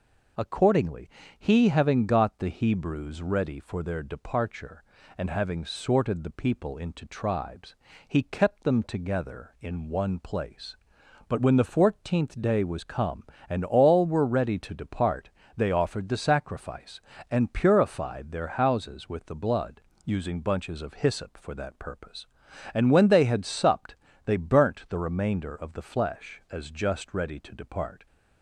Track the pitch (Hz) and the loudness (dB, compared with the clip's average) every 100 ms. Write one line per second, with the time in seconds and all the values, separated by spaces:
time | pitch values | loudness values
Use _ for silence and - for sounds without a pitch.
0 | _ _ _ - 107 - 196 190 85 65 | _ _ _ -8 -8 2 4 4 0 -6
1 | - - - _ - 226 233 151 143 131 | -16 -20 -20 _ 4 6 6 4 4 4
2 | 107 117 107 _ 92 - 113 101 80 76 | 4 4 4 _ -6 0 0 2 -2 -6
3 | 73 80 87 98 82 69 - 90 82 82 | -6 -8 -2 0 0 -6 -8 -6 -4 -6
4 | 71 76 - 123 117 - - - _ _ | -6 -12 -4 -2 -2 -6 -16 -18 _ _
5 | - - 90 85 95 85 - - - 127 | -20 -8 -4 -2 -2 -4 -6 -8 0 0
6 | 120 87 80 - 123 120 71 69 85 - | 0 -4 -6 -4 -4 -2 -6 -8 -10 -10
7 | - - 104 87 65 64 - _ _ - | -16 -6 -4 -4 -6 -14 -20 _ _ -20
8 | _ 143 - - 202 _ 147 123 107 98 | _ -2 -2 0 0 _ 0 0 0 -6
9 | 90 95 76 62 - _ 90 87 78 85 | -4 -4 -4 -12 -18 _ -8 -8 -4 -2
10 | 98 90 - 90 65 - - - _ _ | -2 -4 -6 -6 -8 -12 -20 -20 _ _
11 | _ - _ 120 127 131 117 - 202 - | _ -20 _ 2 4 4 4 4 2 2
12 | - 175 151 120 117 110 92 80 - - | -4 -2 -2 -4 0 0 0 -4 -6 -4
13 | 101 67 - - - 90 90 123 143 175 | -4 -4 -16 -20 -6 -4 2 6 6 6
14 | 175 160 135 127 117 101 - 78 - - | 2 0 2 0 0 -2 -6 -12 -12 -2
15 | 120 65 - _ _ - 104 87 85 110 | -2 -2 -10 _ _ -2 0 2 0 -4
16 | 98 120 - 147 - 82 - 60 - - | -6 -4 0 0 0 -12 -12 -14 -18 -20
17 | _ - - 123 117 - 180 208 131 - | _ -20 -4 0 0 2 4 6 4 -2
18 | 67 67 76 82 82 - 131 120 82 67 | -8 -8 -10 -8 -6 0 0 0 -4 -16
19 | - 82 - 80 101 117 71 - _ _ | -10 -10 -10 -6 -2 -2 -4 -12 _ _
20 | - 98 87 87 82 95 - 78 73 - | -4 -4 -2 -4 -2 -2 -4 -10 -12 -2
21 | 143 - - - - 69 67 _ - - | -2 -2 -14 -16 -14 -10 -12 _ -14 -14
22 | - - - _ _ - - 113 123 156 | -18 -20 -20 _ _ -18 -6 2 6 6
23 | 202 190 127 117 - - 160 90 - - | 8 6 6 2 -2 0 2 2 -6 -20
24 | _ _ - 104 80 135 127 - - 90 | _ _ -2 -2 4 4 4 0 -8 -4
25 | 85 90 104 98 76 73 82 - - 127 | -2 -2 0 -2 -4 -10 -10 -12 -6 -2
26 | 95 - - - _ 87 73 78 101 90 | -2 -4 -16 -20 _ -12 -10 -2 -2 -2
27 | - 95 82 73 - - - 95 71 - | -4 -4 -4 -6 -14 -16 -10 -6 -6 -10
28 | _ _ _ _ | _ _ _ _